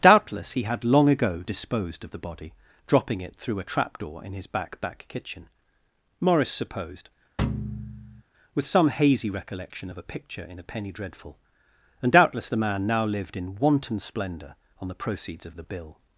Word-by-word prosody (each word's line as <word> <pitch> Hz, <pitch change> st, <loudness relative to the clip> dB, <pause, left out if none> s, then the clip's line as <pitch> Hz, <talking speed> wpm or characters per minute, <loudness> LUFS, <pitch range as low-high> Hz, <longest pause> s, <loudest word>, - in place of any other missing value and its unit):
Doubtless 210 Hz, +3 st, +8 dB
he 125 Hz, -, -1 dB
had 120 Hz, +3 st, -3 dB
long 145 Hz, +5 st, +7 dB
ago 120 Hz, -12 st, +3 dB
disposed 100 Hz, -2 st, -4 dB
of -, -, -11 dB
the -, -, -11 dB
body 80 Hz, -2 st, -11 dB, 0.3 s
dropping 95 Hz, -, +3 dB
it 90 Hz, -, -12 dB
through 110 Hz, -5 st, -4 dB
a -, -, -6 dB
trapdoor 80 Hz, -2 st, -4 dB
in 95 Hz, -, -10 dB
his 95 Hz, -1 st, -9 dB
back -, -, -6 dB
back -, -, -7 dB
kitchen, -, -, -9 dB, 0.7 s
Morris -, -, +4 dB
supposed, -, -, -6 dB, 1.4 s
with 145 Hz, -1 st, -1 dB
some 160 Hz, 0 st, +6 dB
hazy 135 Hz, -6 st, +4 dB
recollection 95 Hz, -1 st, -8 dB
of 90 Hz, -1 st, -12 dB
a 85 Hz, -, -14 dB
picture -, -, -9 dB
in 90 Hz, 0 st, -15 dB
a -, -, -14 dB
penny 100 Hz, +2 st, -8 dB
dreadful; -, -, -12 dB, 0.6 s
and 125 Hz, -, +2 dB
doubtless 165 Hz, -9 st, +7 dB
the 120 Hz, -, -3 dB
man 105 Hz, -2 st, 0 dB
now 115 Hz, -1 st, +2 dB
lived 105 Hz, -3 st, -4 dB
in 95 Hz, +1 st, -7 dB
wanton 140 Hz, -4 st, +2 dB
splendour 90 Hz, -5 st, -7 dB, 0.2 s
on 95 Hz, -, -7 dB
the 90 Hz, -, -8 dB
proceeds 85 Hz, 0 st, -6 dB
of 85 Hz, 0 st, -15 dB
the 85 Hz, -, -11 dB
bill. 85 Hz, -3 st, -11 dB
100 Hz, 175 wpm, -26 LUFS, 90-125 Hz, 1.4 s, Doubtless